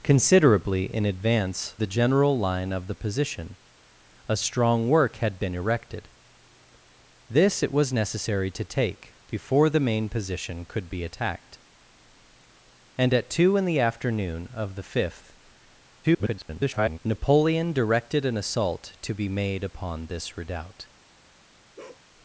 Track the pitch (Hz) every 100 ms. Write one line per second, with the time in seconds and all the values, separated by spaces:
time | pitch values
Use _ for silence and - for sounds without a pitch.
0 | - 139 - 185 151 101 98 95 95 110
1 | 104 92 107 117 95 92 - - 107 104
2 | 120 139 143 135 95 92 92 95 92 104
3 | 107 107 143 - 80 - _ _ _ _
4 | _ - - 110 - - 117 117 117 160
5 | 127 - 110 92 95 90 95 117 - 95
6 | - _ _ _ _ _ _ _ _ _
7 | _ _ - 120 196 - - 147 135 127
8 | 104 - - 98 95 - - - 110 90
9 | - - - 107 - 135 156 147 131 110
10 | 107 117 95 90 - 85 85 110 85 92
11 | 85 - 113 87 - - _ _ _ _
12 | - _ _ _ _ _ _ _ _ -
13 | 127 123 - - 180 196 185 156 117 -
14 | 123 110 92 82 87 120 104 98 - 127
15 | 87 - - - - _ _ - _ _
16 | - 165 104 101 - 80 139 - 92 80
17 | 110 107 - 147 156 160 170 139 110 113
18 | - 151 131 110 - 123 98 82 - -
19 | - 104 101 98 98 95 95 - 90 80
20 | 80 85 - - 82 85 85 - - _
21 | _ _ _ _ _ _ _ - - -
22 | _ _